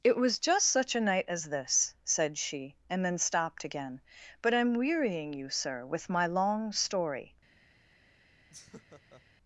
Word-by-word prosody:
'It - - +5
was 250 -4 +2
just 370 +5 +4
such 260 -2 +3
a 235 - +1
night 195 -3 +2
as 170 -3 -5
this,' 140 -3 +2
said 155 -2 +1
she, 140 -2 -6
and 180 +1 -2
then 175 -1 -2
stopped 165 -1 0
again., 140 -4 -9 0.4
But 235 +1 +3
I'm 240 0 +3
wearying 235 - -1
you, 135 -1 -10
sir, 130 -2 -3
with 160 +6 -7
my 175 -1 +2
long 205 +5 0
story." 180 -7 -2
175 Hz, 145 wpm, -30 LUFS, 150-235 Hz, 0.4 s, It